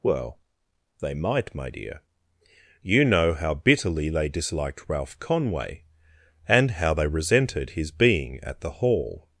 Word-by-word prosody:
"Well, 60 -1 -2 0.6
they 70 - -5
might, 75 +3 -2
my 65 -2 -8
dear. - - -12 0.8
You 120 +10 +4
know 85 -9 +4
how 80 -1 -3
bitterly 80 - +2
they 80 -1 -1
disliked 70 - -5
Ralph - - -5
Conway, 155 - -3 0.6
and 125 +2 +6
how 85 -6 0
they 75 0 0
resented 80 - +1
his 80 -1 -6
being 75 - +3
at - - -12
the - - -7
Hall. - - -2
80 Hz, 140 wpm, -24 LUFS, 75-115 Hz, 0.8 s, and